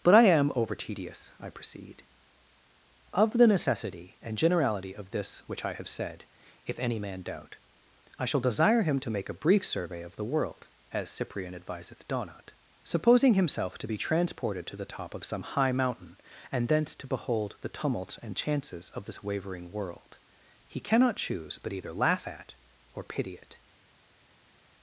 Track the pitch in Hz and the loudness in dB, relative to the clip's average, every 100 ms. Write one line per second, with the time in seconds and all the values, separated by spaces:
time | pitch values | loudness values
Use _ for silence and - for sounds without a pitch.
0 | - 208 226 160 143 127 113 104 - 98 | 10 10 10 8 4 2 0 -2 -6 -6
1 | 87 - - - 98 - - - 98 - | -8 -10 -16 -12 -12 -8 -10 -10 -12 -18
2 | - _ _ _ _ _ _ _ _ _ | -20 _ _ _ _ _ _ _ _ _
3 | _ - 220 233 233 196 - 113 101 87 | _ 2 4 8 8 8 2 0 -2 -8
4 | 90 - - 110 165 175 131 104 95 98 | -16 -14 -8 2 4 4 2 0 -4 -10
5 | 95 107 98 - - 110 101 90 95 - | -6 -4 -4 -8 -8 -4 -4 -6 -6 -4
6 | 90 82 - _ - - - 120 123 113 | -6 -8 -20 _ -20 -14 -8 -4 -2 -2
7 | 101 92 90 82 - - _ _ _ _ | -4 -6 -6 -8 -12 -20 _ _ _ _
8 | _ - 127 143 123 104 170 233 160 139 | _ -6 0 2 2 4 4 4 2 0
9 | 127 107 - 90 156 202 - 101 87 87 | 0 -4 -4 -2 4 4 2 -4 -4 -8
10 | 87 - 107 151 95 - - _ _ 107 | -10 -6 -2 0 -2 -4 -20 _ _ -6
11 | 92 - 120 101 90 87 - 87 87 - | -4 -6 -6 -6 -8 -8 -8 -10 -10 -14
12 | - 131 92 - - - _ _ - 165 | -6 -4 -4 -12 -20 -20 _ _ -2 2
13 | 233 240 262 190 175 - 95 - 113 107 | 6 8 8 6 4 2 -2 -4 -6 -4
14 | - 160 175 - 113 95 - 101 98 - | 0 0 0 -2 -4 -2 -6 -8 -8 -8
15 | 90 98 - 101 - - 131 127 131 120 | -10 -8 -6 -6 -4 0 0 2 -2 -4
16 | 87 - - - - 127 120 156 156 - | -12 -20 -20 -20 -6 -2 2 2 0 -6
17 | 131 131 - 113 104 - - - 147 107 | -4 -4 0 -2 -2 -6 -10 -4 -2 -2
18 | 92 - 113 - - 147 - 85 - - | -4 -8 -6 -6 -2 -2 -2 -8 -8 -8
19 | 101 - 101 101 95 90 87 104 95 - | -6 -6 -2 -4 -4 -8 -6 -4 -4 -6
20 | - - _ _ - _ _ 131 - 233 | -16 -20 _ _ -20 _ _ -10 2 4
21 | 254 - - 92 80 - 110 98 85 85 | 4 2 -4 -4 -4 -8 -6 -6 -6 0
22 | 135 185 - 78 - - _ _ _ - | 2 2 -4 -12 -18 -20 _ _ _ -14
23 | - - 98 90 - - _ _ _ _ | -6 -6 -6 -8 -18 -20 _ _ _ _
24 | _ _ _ _ _ _ _ _ | _ _ _ _ _ _ _ _